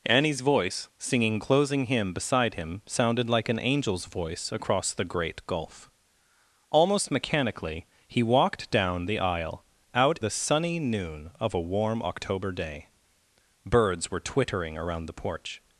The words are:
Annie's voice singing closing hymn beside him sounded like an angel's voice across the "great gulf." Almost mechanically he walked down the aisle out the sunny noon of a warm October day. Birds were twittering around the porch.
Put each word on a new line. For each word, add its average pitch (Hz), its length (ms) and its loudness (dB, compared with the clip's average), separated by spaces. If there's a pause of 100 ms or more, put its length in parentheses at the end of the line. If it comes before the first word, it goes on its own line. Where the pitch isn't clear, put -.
Annie's 135 360 4
voice 127 560 0
singing 110 420 0
closing 139 480 2
hymn 107 280 0
beside 117 400 0
him 87 320 -8
sounded 117 420 2
like 117 220 2
an 117 80 0
angel's 120 480 -2
voice 85 460 -6
across 110 420 -2
the 101 120 -4
"great 82 420 -4
gulf." - 420 -6 (800)
Almost 185 400 4
mechanically 117 800 -2 (200)
he - 140 0
walked 127 480 4
down 90 380 2
the 104 100 -2
aisle 85 480 -2 (300)
out 139 240 4
the 110 120 -2
sunny 170 480 0
noon 90 600 -4
of 110 140 -2
a 95 60 0
warm 107 420 0
October 95 500 -4
day. 80 360 -8 (760)
Birds 98 460 4
were 87 80 -4
twittering 87 560 -2
around 82 300 -4
the - 140 -12
porch. - 420 -8 (180)